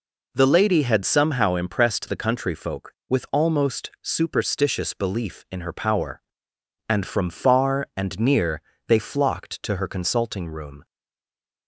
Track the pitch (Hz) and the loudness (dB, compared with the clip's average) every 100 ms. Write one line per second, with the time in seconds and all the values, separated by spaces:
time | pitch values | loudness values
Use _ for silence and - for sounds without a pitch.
0 | _ _ _ 123 135 165 202 170 123 110 | _ _ _ 2 4 6 4 2 4 2
1 | - 147 151 127 101 90 87 - 120 - | 2 2 2 2 2 2 -2 2 2 2
2 | - 98 110 117 98 78 85 71 - _ | -6 -4 -2 -2 -4 -4 -6 -6 -10 _
3 | _ 127 - 143 165 151 139 - - _ | _ -2 0 0 2 2 0 -2 -12 _
4 | - - 165 127 - - 143 - 82 - | -8 -2 0 0 0 0 0 0 -4 -2
5 | 95 104 107 - _ 92 85 - 107 104 | -2 -2 -4 -10 _ -8 -6 -4 0 0
6 | 73 - _ _ _ _ _ _ - 104 | -2 -8 _ _ _ _ _ _ -2 -2
7 | 90 107 90 - 135 127 135 139 - - | 0 -2 -2 0 2 4 2 -2 -4 -6
8 | 98 87 120 135 85 76 _ _ - 113 | -6 0 2 2 0 -4 _ _ 0 0
9 | - 139 139 95 - - - 95 95 92 | 2 0 0 -2 -10 -12 -6 -4 -2 -4
10 | 87 120 117 101 85 78 73 71 _ _ | -2 -2 -2 -6 -6 -8 -10 -14 _ _
11 | _ _ _ _ _ _ | _ _ _ _ _ _